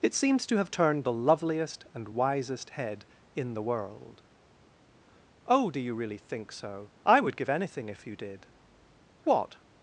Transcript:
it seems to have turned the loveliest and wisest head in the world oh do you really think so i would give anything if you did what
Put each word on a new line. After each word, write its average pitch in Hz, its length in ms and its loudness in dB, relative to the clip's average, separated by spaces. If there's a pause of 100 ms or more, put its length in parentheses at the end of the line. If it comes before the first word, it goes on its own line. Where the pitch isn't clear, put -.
it 226 120 2
seems 269 340 2
to 226 100 2
have 196 140 0
turned 151 320 2
the 123 100 0
loveliest 156 800 2
and 110 160 -10
wisest 127 640 -2
head 107 360 -8 (300)
in 123 180 -4
the 107 80 -4
world 113 600 -6 (1200)
oh 247 240 4
do 139 100 -4
you 120 140 -4
really 110 240 -6
think 110 340 -10
so 101 380 -12 (140)
i 240 160 8
would 156 160 -2
give 135 120 -4
anything 143 400 -4
if - 180 -14
you 107 100 -10
did 98 300 -14 (760)
what 196 320 2 (260)